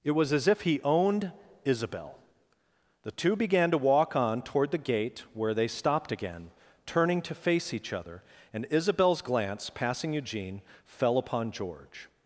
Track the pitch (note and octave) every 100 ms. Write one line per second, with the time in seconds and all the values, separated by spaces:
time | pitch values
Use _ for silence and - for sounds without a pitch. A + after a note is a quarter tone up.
0 | C#3+ D3+ C#3+ D3 D3+ G#3 F3 D3 C#3+ E3
1 | F#3+ G#3 G3 - - - C#3 A#2 A2+ F2+
2 | D2 - _ _ _ _ _ _ _ _
3 | A2 - E3+ G#3 A3 F#3 E3+ E3 C3+ C#3
4 | D#3+ C#3+ A#2 A#2 - C#3+ C#3+ E3 C3+ A2+
5 | A2 - - A2 A2 A2 A2+ - D#3 D3+
6 | - - F#2+ E2+ E2+ _ - _ - E3+
7 | E3 F3 - - F3 E3+ - A2+ - F#2+
8 | E2 F2 _ - - A2 B2 D3+ F3 F#3+
9 | F3+ E3+ - B2 G2 G#2 - - B2 B2+
10 | D#3+ D3+ B2 A2 F#2 F#2+ - - _ -
11 | A#2+ B2+ B2+ B2 A2+ - F#2+ D2 C2+ -
12 | - _